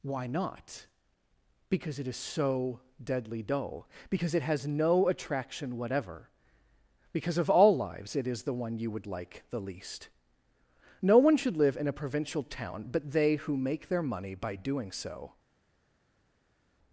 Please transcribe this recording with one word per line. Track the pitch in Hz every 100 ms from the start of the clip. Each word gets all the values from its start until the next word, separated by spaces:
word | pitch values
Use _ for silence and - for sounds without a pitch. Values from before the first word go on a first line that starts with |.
"Why | 139 131
not?" | 123 147 180 - - - - _ _ _ _ _ _ _ _
"Because | 185 156 135
it | 127
is | 120
so | - - 139 131 127 123 _ -
deadly | 127 127 110 113
dull; | 107 139 110 73 - - -
because | 196 170
it | 165
has | 139 151
no | 139 147 160 180 170
attraction | - - 139 123 - 135 120
whatever; | 120 135 101 82 - _ _ _ _ _ _ _ _
because | 160 175 160
of | 151
all | 165 208 151
lives | 95 90 95
it | 147
is | 127 120
the | -
one | 123 117 113
you | 113
would | 107
like | 101 90 90 - _
the | 120
least. | 98 95 - - - _ _ _ _ _ _ _ - -
No | 185 226
one | 285 311
should | 262 160
live | 143 127
in | 147
a | 135
provincial | 143 143 151 160
town | 123 - 101 98 117
but | 151 143
they | 151 151 151
who | - 139
make | 131 156 -
their | 180
money | 151 95 98 95
by | 117 98
doing | 131 139 101
so." | - - 71 71 _ _ _ _ _ _ _ _ _ _ _ _ _ _ _ _